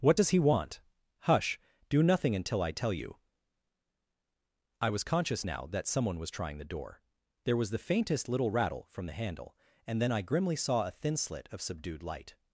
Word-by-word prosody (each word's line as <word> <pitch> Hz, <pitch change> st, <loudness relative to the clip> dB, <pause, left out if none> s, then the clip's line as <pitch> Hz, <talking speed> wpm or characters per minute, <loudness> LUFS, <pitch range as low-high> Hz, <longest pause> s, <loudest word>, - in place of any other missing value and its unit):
"What 155 Hz, +5 st, +7 dB
does 210 Hz, -4 st, +6 dB
he 185 Hz, -, +6 dB
want?" 150 Hz, -1 st, +3 dB, 0.4 s
"Hush! -, -, +3 dB, 0.3 s
Do 145 Hz, +2 st, +6 dB
nothing 180 Hz, -, +5 dB
until 90 Hz, -3 st, -1 dB
I -, -, 0 dB
tell -, -, -1 dB
you." -, -, -8 dB, 1.6 s
I 115 Hz, -, +2 dB
was 105 Hz, 0 st, 0 dB
conscious 165 Hz, -, 0 dB
now 65 Hz, -10 st, -5 dB
that -, -, -3 dB
someone 110 Hz, -11 st, +1 dB
was 80 Hz, -, -5 dB
trying 75 Hz, -4 st, -6 dB
the 75 Hz, -, -10 dB
door. 75 Hz, -, -9 dB, 0.4 s
There 120 Hz, -1 st, +3 dB
was 115 Hz, -3 st, 0 dB
the 115 Hz, -, -2 dB
faintest 175 Hz, -, 0 dB
little 125 Hz, -2 st, +1 dB
rattle 120 Hz, +1 st, 0 dB
from 95 Hz, -3 st, -8 dB
the 80 Hz, -, -7 dB
handle, 105 Hz, -8 st, -7 dB, 0.3 s
and 115 Hz, 0 st, -1 dB
then 120 Hz, -, +3 dB
I 110 Hz, -3 st, +1 dB
grimly 160 Hz, -, +1 dB
saw 130 Hz, -5 st, +2 dB
a -, -, -5 dB
thin 155 Hz, 0 st, -2 dB
slit -, -, -2 dB
of -, -, -10 dB
subdued 85 Hz, -2 st, -6 dB
light. 80 Hz, -4 st, -9 dB
115 Hz, 195 wpm, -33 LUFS, 90-150 Hz, 1.6 s, What